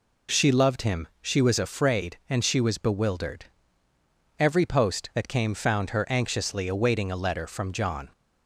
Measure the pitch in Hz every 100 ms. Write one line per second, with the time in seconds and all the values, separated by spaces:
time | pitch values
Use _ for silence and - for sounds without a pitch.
0 | _ _ - - 151 127 135 127 113 85
1 | 80 _ - 143 120 110 92 - 139 113
2 | 87 - _ 131 - 139 113 101 117 98
3 | 110 90 82 - - _ _ _ _ _
4 | _ _ _ - 151 165 170 139 104 -
5 | - - - 127 110 101 123 104 95 110
6 | 101 127 117 - - 101 92 98 120 110
7 | 95 90 92 85 - - 95 92 95 73
8 | 69 _ _ _